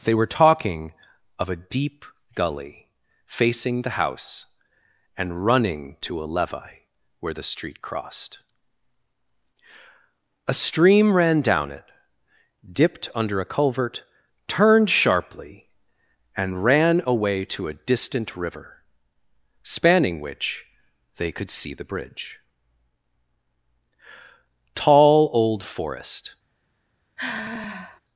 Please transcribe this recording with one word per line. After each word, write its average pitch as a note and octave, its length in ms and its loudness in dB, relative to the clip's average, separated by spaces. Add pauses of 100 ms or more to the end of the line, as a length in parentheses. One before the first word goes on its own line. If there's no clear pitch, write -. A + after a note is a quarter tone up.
They A2+ 120 2
were A2 120 2
talking F#2+ 640 2 (440)
of F2+ 120 -4
a F#2 60 -4
deep C3 500 -6 (280)
gully D2 540 -6 (400)
facing A#2+ 560 -2
the A#2+ 80 -6
house - 540 -4 (720)
and F2+ 280 -6
running F2+ 560 0
to E2+ 200 -8
a D#2 40 -8
levee D#2+ 640 -6 (320)
where D#2+ 160 -6
the D2+ 80 -10
street - 380 -10
crossed. - 580 -12 (2000)
A - 60 -2
stream G3+ 600 6
ran E3 280 4
down D#2+ 300 0
it, C#2 140 -14 (840)
dipped C#3 440 0
under G#2 260 -2
a F#2 60 -2
culvert, C3 580 -2 (440)
turned A3 420 4
sharply, F2 760 0 (680)
and F#2 280 -4
ran D#3+ 420 4
away G2+ 400 0
to F#2 220 -6
a D#2 80 -8
distant - 600 -2
river, E2+ 460 -10 (800)
spanning D#3+ 580 2
which - 460 -8 (520)
they E2+ 140 -4
could G2 200 -8
see - 220 -2
the C#2 120 -12
bridge. - 540 -12 (2250)
Tall D3+ 580 6
old A2 320 0
forest - 680 -10 (1800)